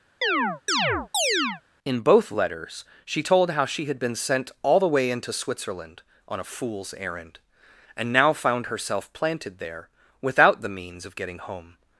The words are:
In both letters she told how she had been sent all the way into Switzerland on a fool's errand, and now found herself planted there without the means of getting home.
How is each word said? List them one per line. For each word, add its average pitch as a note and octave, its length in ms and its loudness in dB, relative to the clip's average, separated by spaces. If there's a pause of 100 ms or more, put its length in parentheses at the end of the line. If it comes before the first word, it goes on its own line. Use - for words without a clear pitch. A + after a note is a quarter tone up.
(1800)
In B2+ 180 -2
both F3+ 300 6
letters E2+ 540 -4 (220)
she D#3 160 -4
told F3+ 280 4
how C#3+ 140 0
she C#3+ 220 -6
had C#3 120 -4
been A#2+ 160 -2
sent C3 360 -2 (100)
all D3 180 4
the F#3 140 2
way C3 160 2
into A#2+ 240 -4
Switzerland F2 720 -8 (260)
on G#2 100 -6
a F#2 60 -8
fool's G#2+ 480 -8
errand, F2 460 -10 (580)
and A#2+ 160 -2
now C#3 220 6
found B2 320 0
herself G#2 480 -4
planted D#3+ 420 -4
there E2 320 -10 (320)
without D3 400 6
the A2 80 -4
means F2+ 380 -10
of F#2+ 80 -16
getting F2+ 240 -8
home. E2+ 400 -12 (200)